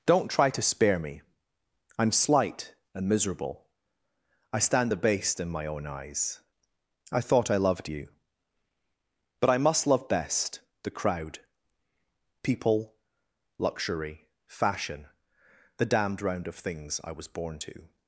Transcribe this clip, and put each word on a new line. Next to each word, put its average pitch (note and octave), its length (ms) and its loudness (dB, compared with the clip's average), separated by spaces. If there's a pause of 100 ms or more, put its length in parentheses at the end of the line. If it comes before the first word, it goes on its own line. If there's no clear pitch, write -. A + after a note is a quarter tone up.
"Don't E3 220 4
try C#3 200 4
to - 140 -2
spare G#2 340 4
me. D#2 240 -8 (760)
I'm A2+ 120 4
slight B2+ 640 2 (220)
and F#2+ 120 -4
miserable. F#2 640 -2 (800)
I - 60 -2
stand A#2+ 360 2
abased G2 500 0
in E2+ 80 -6
my D#2 180 -6
own D2+ 200 -6
eyes. C#2+ 540 -8 (720)
I B2+ 100 0
thought A#2+ 300 2
I G#2 60 4
loved F#2+ 320 2
you. D2 260 -8 (1300)
But - 100 4
I B2+ 80 4
must D3+ 280 2
love C3 220 4
best - 520 -2 (220)
the G2+ 80 -6
crowd, E2+ 500 -4 (1040)
people, A2 540 0 (640)
luxury, D#2 680 -4 (180)
fashion, F#2 640 -4 (680)
the A#2+ 80 2
damned G#2 360 0
round F#2 240 -4
of E2+ 100 -8
things D2+ 460 -8
I E2 100 -10
was D#2 140 -12
born E2 320 -10
to." - 300 -16 (200)